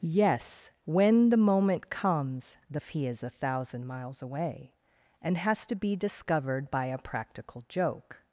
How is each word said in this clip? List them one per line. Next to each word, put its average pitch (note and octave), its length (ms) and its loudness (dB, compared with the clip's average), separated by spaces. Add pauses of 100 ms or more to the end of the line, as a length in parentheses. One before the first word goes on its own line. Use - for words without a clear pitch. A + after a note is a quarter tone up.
Yes, E3+ 680 0 (140)
when G#3+ 440 6
the A#3 80 6
Moment G3 540 4
comes, C#3 640 -2 (120)
the B2+ 120 -4
If - 140 -6
he C#3+ 180 -2
is A#2+ 160 -6
a B2 60 -8
thousand C3 580 -4
miles B2+ 360 -10
away, C#3 480 -6 (500)
and F3 160 -2
has G#3 300 -2
to A#3+ 80 -4
be G3+ 200 -2
discovered C#3+ 760 -2
by C3 160 -2
a C3 120 -4
practical - 720 -10
joke. - 640 -4